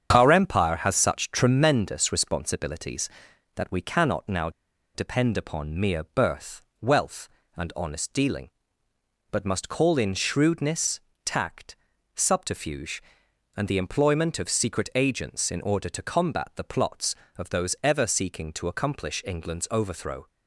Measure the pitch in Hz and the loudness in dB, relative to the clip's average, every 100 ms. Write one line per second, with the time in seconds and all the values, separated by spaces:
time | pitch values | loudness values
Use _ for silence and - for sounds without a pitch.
0 | _ 123 127 180 190 101 82 82 98 - | _ 8 8 8 6 2 2 2 0 2
1 | - - - - 123 131 156 131 98 - | 0 0 -4 2 4 6 4 4 0 -2
2 | - 87 - 73 - - 71 78 - 62 | -2 0 0 -2 -2 -4 -4 -6 -8 -6
3 | - - - _ _ - - 92 - - | -8 -10 -20 _ _ -8 -4 -4 -2 2
4 | 101 82 - 92 80 - _ _ _ - | 2 0 -2 -2 -2 -8 _ _ _ -8
5 | 98 127 123 95 - 80 73 80 101 82 | -4 0 2 0 -4 -6 -4 -2 0 0
6 | 78 - 104 69 - - _ _ 110 139 | -2 2 2 0 -10 -16 _ _ 2 2
7 | 76 - - _ _ - 85 - 82 73 | 2 -10 -18 _ _ -8 -6 -4 -6 -6
8 | - - 139 73 64 _ _ _ _ _ | -4 0 0 -2 -10 _ _ _ _ _
9 | _ _ _ 107 98 92 - - 165 151 | _ _ _ -4 -2 -4 -4 2 4 4
10 | 101 92 - 139 156 165 147 160 - - | 0 -2 -2 2 2 2 -2 -2 -4 -4
11 | _ _ - 143 87 - - - _ _ | _ _ -4 -2 -4 -8 -20 -20 _ _
12 | _ - - 190 - - 82 71 73 - | _ -4 0 0 0 -6 -6 -8 -8 -10
13 | - _ _ _ _ - 104 95 90 - | -12 _ _ _ _ -6 0 0 0 2
14 | 147 147 165 - 87 - 123 - 101 127 | 4 4 0 -2 -4 0 0 -2 -2 0
15 | 135 120 69 - - 90 101 101 90 - | 0 -2 -8 -4 -4 -2 -2 -2 -2 -8
16 | - 170 175 107 - - - - 101 - | -2 0 0 -2 -6 -10 -6 -2 -2 -2
17 | - - _ - 87 90 90 - 139 151 | -6 -6 _ -12 -4 -2 -2 0 0 2
18 | 113 - 95 - 80 - 87 - 139 143 | 0 0 -2 -6 -8 -4 -6 -2 -4 -4
19 | 76 - - 85 82 82 - 113 101 85 | -6 -6 -6 -6 -6 -6 -2 -2 -2 -6
20 | 76 67 - _ | -8 -8 -12 _